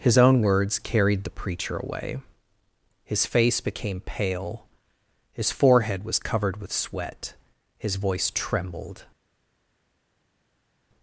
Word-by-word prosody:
His 120 -2 +5
own 125 0 +8
words 100 0 +2
carried 100 -3 +1
the - - -9
preacher 90 -2 -5
away. - - -6 0.9
His - - +1
face 120 0 +3
became 100 -4 -5
pale; 95 -2 -5 0.7
his - - 0
forehead 115 -8 +4
was 110 - +1
covered 105 -3 -2
with 100 - -11
sweat; - - -4 0.4
his 100 -3 -3
voice 95 -2 0
trembled. 90 -2 -4
100 Hz, 110 wpm, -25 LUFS, 95-115 Hz, 0.9 s, own